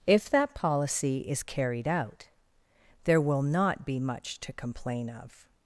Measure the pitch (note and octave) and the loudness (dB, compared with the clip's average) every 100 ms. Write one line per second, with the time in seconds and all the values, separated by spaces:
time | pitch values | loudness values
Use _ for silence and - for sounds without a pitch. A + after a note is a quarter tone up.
0 | - G#3 - C#4 C#4+ - E3 C#3+ C#3+ - | 6 4 6 2 2 0 0 2 0 0
1 | C#3+ C3+ - C#3 - - B2+ A#2+ B2 F3 | 0 0 -2 -6 -4 -2 -2 -2 0 -2
2 | G#2+ - - _ _ _ _ _ _ _ | -2 -10 -20 _ _ _ _ _ _ _
3 | - D#3+ D3 C#3 C#3 E3+ G3 - - C3 | 2 4 4 2 2 2 2 0 -4 -2
4 | C3 A#2+ - - - - A#2+ - B2 A#2+ | -2 -4 -10 -10 -12 -8 -8 -6 -6 -4
5 | A#2 A#2 B2 - - _ | -6 -10 -16 -20 -20 _